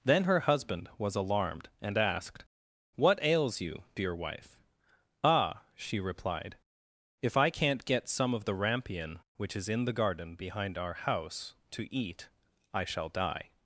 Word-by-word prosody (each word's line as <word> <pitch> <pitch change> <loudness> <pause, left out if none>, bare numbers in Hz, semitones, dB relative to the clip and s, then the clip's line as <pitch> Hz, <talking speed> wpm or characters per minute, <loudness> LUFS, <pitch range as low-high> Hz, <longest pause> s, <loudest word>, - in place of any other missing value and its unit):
Then 140 +8 +7
her 185 -2 +5
husband 135 - +1
was 100 -2 -2
alarmed, 95 -4 -1
and 105 +1 -3
asked, 95 -5 +1 0.5
"What - - +6
ails 150 - +4
you, 85 -3 -6
dear 95 -3 -2
wife?" 80 -7 -8 0.7
"Ah," - - +5
she 110 - -3
replied, 95 -3 -5 0.6
"if - - 0
I 140 +3 +8
can't 145 -6 +2
get 125 -3 +1
some 125 -2 +2
of 110 -3 -3
the 105 -2 0
rampion 95 -6 -1 0.2
which 100 0 -5
is 100 0 -4
in 115 +3 +1
the 125 - 0
garden 85 -7 -1
behind 95 +1 -5
our 90 0 -4
house, - - -3 0.2
to - - -6
eat, 115 -10 -4 0.4
I - - 0
shall - - -4
die." - - -3
100 Hz, 160 wpm, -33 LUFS, 90-125 Hz, 0.7 s, I